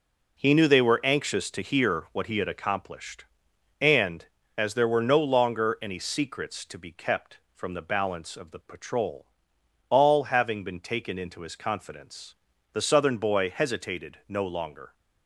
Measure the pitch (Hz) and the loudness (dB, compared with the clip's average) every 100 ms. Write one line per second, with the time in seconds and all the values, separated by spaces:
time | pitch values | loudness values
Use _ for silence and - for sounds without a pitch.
0 | _ _ _ _ 139 147 156 135 120 117 | _ _ _ _ 4 6 8 8 6 4
1 | 131 143 - 98 - - 92 139 117 82 | 2 0 0 -4 -4 -8 -2 0 2 0
2 | - 101 95 107 87 - 104 95 - 76 | -4 -8 -4 -2 -4 -4 -4 -4 -6 -16
3 | - - - _ _ _ _ _ 147 139 | -14 -16 -20 _ _ _ _ _ 4 4
4 | 95 82 - _ _ - 107 123 117 117 | 2 -4 -16 _ _ -4 -4 0 2 2
5 | 117 151 147 127 120 110 110 113 107 90 | 4 2 4 2 2 0 -2 -2 -8 -8
6 | - - 139 - 76 - - 92 85 - | -6 -4 -6 -6 -10 -12 -14 -14 -16 -10
7 | - 104 _ - _ _ 92 90 82 104 | -4 -4 _ -20 _ _ -10 -8 -4 -2
8 | 98 85 87 - 87 85 - - - 123 | -2 -4 -12 -16 -16 -18 -18 -18 -6 -4
9 | 95 69 _ _ _ _ _ _ _ 123 | -4 -6 _ _ _ _ _ _ _ 4
10 | 143 147 123 123 117 104 95 90 - 117 | 6 4 2 0 0 -4 -6 -10 -6 -6
11 | 104 92 87 90 80 - 110 104 - 76 | -6 -8 -8 -10 -14 -10 -6 -6 -8 -18
12 | 71 - - _ _ _ _ 107 - 147 | -18 -18 -20 _ _ _ _ -6 2 4
13 | 139 117 107 101 92 - 151 104 - 90 | 4 0 0 2 0 -2 -2 -2 -6 -8
14 | 78 - _ 101 95 87 80 69 65 _ | -10 -18 _ -4 -4 -4 -8 -12 -20 _
15 | _ _ | _ _